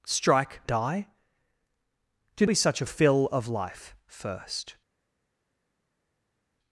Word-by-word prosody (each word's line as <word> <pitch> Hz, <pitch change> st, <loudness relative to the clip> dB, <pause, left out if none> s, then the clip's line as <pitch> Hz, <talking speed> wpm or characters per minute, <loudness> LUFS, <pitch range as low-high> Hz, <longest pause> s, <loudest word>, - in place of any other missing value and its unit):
Strike 135 Hz, 0 st, +2 dB
die? 150 Hz, -, -2 dB, 1.3 s
Do 210 Hz, -, +4 dB
be 220 Hz, -, +2 dB
such 155 Hz, -5 st, +3 dB
a -, -, -2 dB
fill 135 Hz, -2 st, +4 dB
of 125 Hz, -3 st, -3 dB
life 100 Hz, -6 st, -7 dB
first. -, -, -9 dB
135 Hz, 90 wpm, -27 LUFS, 120-160 Hz, 1.3 s, Do